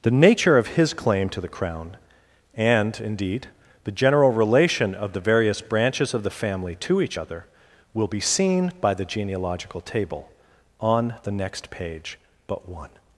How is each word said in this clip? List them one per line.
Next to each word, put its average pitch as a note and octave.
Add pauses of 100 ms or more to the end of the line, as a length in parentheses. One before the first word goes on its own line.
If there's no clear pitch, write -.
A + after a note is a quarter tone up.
The A2+
nature E3
of A2+
his E3
claim G2
to F#2+
the F2
crown, E2 (580)
and, A2
indeed, G#2+ (360)
the G#2+
general C3+
relation A2+
of G2
the G2+
various A2
branches A#2+
of A2+
the G2+
family F#2
to F#3+
each C#3
other, E2+ (460)
will A2
be G#2
seen F#3
by G2+
the F#2+
genealogical F#2
table E2 (500)
on A2+ (100)
the G2+
next G2
page E2 (280)
but F#2
one. F2 (260)